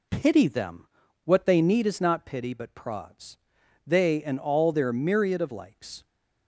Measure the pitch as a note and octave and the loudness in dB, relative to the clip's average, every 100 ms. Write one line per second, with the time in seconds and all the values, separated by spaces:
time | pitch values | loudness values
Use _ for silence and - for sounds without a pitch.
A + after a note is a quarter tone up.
0 | _ - D4 D#4 F3 A#2 F#2 E2+ _ _ | _ 0 4 4 4 0 -6 -12 _ _
1 | _ _ - F#3 - F3 E3 A3+ G#3 F#3 | _ _ 2 2 4 4 4 2 0 -2
2 | F3 E3 - C3 A#2+ A#2+ A#2 - - G#2 | -2 -2 -6 -8 -8 -10 -14 -12 -10 -10
3 | D2+ _ - - _ _ _ _ C#3 F3 | -12 _ -20 -20 _ _ _ _ 0 2
4 | F3 D3+ D3 C3+ D#3 D3 E3 D3+ B2+ A#2+ | 2 0 -2 -6 -2 2 2 0 -2 -2
5 | D#3 G#3 G3 F3+ D#3+ G#2+ F2+ _ - - | 0 0 0 -2 -6 -8 -14 _ -20 -20
6 | _ _ _ _ | _ _ _ _